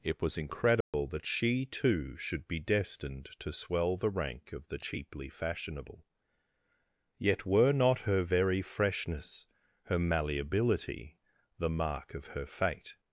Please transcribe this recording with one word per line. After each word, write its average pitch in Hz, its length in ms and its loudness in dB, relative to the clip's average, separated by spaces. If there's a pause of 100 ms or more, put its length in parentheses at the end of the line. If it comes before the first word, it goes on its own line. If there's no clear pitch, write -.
It 80 180 -2
was 82 160 0
incredible 80 680 2
that 78 180 -6
she 123 400 0
too 78 520 0
should - 300 -6
be 80 120 -2
destined 71 800 -2
to 78 120 -6
swell 87 460 0
the 107 120 0
rank 73 440 -4
of - 160 -10
the 71 100 -6
cheaply 69 500 -8
fashionable; 80 760 -8 (1120)
yet 98 280 2
were 113 280 6
not 127 280 4
her 98 220 2
very 92 380 4
freshness, - 840 -2 (380)
her 90 140 0
malleability, 78 1160 0 (400)
the 82 120 0
mark 80 460 -2
of 71 120 -8
her 69 180 -6
fate? - 500 -2 (180)